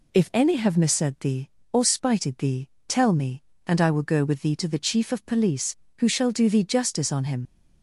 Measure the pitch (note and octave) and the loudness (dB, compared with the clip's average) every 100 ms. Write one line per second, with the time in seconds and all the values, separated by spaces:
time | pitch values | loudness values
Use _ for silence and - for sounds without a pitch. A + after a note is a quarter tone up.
0 | _ G3 E3 A3+ D4 D#4 G#3+ E3+ D#3+ - | _ 0 2 2 2 2 2 2 2 0
1 | D3 C#3 C#3+ C3 C#3 _ _ A#3+ A#3+ - | -2 -2 -4 -4 -8 _ _ 0 0 0
2 | C4 A3 D3 B2+ C#3 C3 C3+ _ - B3+ | 0 0 -2 -2 -4 -4 -8 _ -6 0
3 | B3 E3 C3 C3 _ _ - F3 E3 D3+ | 2 2 -2 -6 _ _ -2 2 2 2
4 | D3 D#3 C#3+ C#3+ D#3 D3 E3+ D#3 - A3+ | 0 0 0 0 -2 -2 -4 -4 -2 -2
5 | A3 A#3+ - A3+ G#3+ C3+ - - - - | -2 -6 -4 0 0 0 -6 -10 -20 -2
6 | A#3 - B3 A#3 A3+ G#3+ F#3 B3 A#3+ - | -2 0 -2 2 2 2 2 -2 -2 -4
7 | C#3+ C#3+ C3+ B2+ B2 _ _ _ | -2 -2 -2 -4 -8 _ _ _